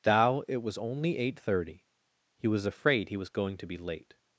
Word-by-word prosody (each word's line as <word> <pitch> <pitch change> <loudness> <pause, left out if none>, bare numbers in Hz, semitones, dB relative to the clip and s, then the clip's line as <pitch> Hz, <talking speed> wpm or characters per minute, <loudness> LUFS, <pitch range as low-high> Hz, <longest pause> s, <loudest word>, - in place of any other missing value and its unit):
Thou 115 +6 +6
it 130 - -1
was 110 -5 -5
only 140 +10 -1
eight 125 +2 -1
thirty, 90 -3 -2 0.5
he - - -1
was 105 -2 +1
afraid 115 0 +3
he 100 - -4
was 95 -2 -6
going 100 -2 -3
to - - -11
be 90 +1 -8
late. 85 -2 -9
105 Hz, 205 wpm, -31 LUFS, 95-120 Hz, 0.5 s, Thou